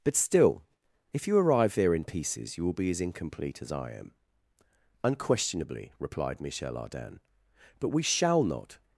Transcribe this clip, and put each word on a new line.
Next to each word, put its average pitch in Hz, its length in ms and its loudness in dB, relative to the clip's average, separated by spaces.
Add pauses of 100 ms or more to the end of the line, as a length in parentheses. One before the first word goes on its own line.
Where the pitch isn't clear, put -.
"But 147 120 0
still, - 500 6 (480)
if 143 140 -4
you 202 100 4
arrive 131 380 4
there 92 180 4
in 82 100 0
pieces, 69 540 -8
you 85 80 -4
will 87 80 0
be 92 160 0
as 87 120 -2
incomplete 78 600 -6
as 62 100 -10
I 65 200 -6
am." 50 220 -16 (920)
"Unquestionably," 90 960 -2
replied 69 420 -4
Michel 69 360 -8
Ardan; 57 420 -10 (600)
"but 139 100 -2
we 151 140 0
shall 170 400 2
not." 65 360 -4 (180)